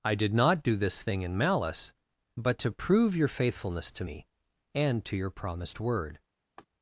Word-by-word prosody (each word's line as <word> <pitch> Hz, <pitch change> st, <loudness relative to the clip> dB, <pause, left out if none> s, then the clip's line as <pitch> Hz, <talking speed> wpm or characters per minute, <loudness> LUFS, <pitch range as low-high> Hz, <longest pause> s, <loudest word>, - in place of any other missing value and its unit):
I 110 Hz, -1 st, +2 dB
did 105 Hz, 0 st, +1 dB
not 155 Hz, +8 st, +5 dB
do 115 Hz, -4 st, +3 dB
this 100 Hz, -3 st, 0 dB
thing 95 Hz, -, -2 dB
in 90 Hz, 0 st, -4 dB
malice, -, -, +1 dB, 0.4 s
but 125 Hz, 0 st, 0 dB
to 120 Hz, -, 0 dB
prove 200 Hz, -, +4 dB
your 155 Hz, -4 st, +4 dB
faithfulness 105 Hz, -11 st, -2 dB
to -, -, -5 dB
me -, -, -10 dB, 0.4 s
and 135 Hz, -7 st, +1 dB
to 100 Hz, -, -1 dB
your 95 Hz, 0 st, -3 dB
promised 85 Hz, +1 st, -7 dB
word." 110 Hz, -9 st, -3 dB
110 Hz, 175 wpm, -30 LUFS, 95-135 Hz, 0.4 s, not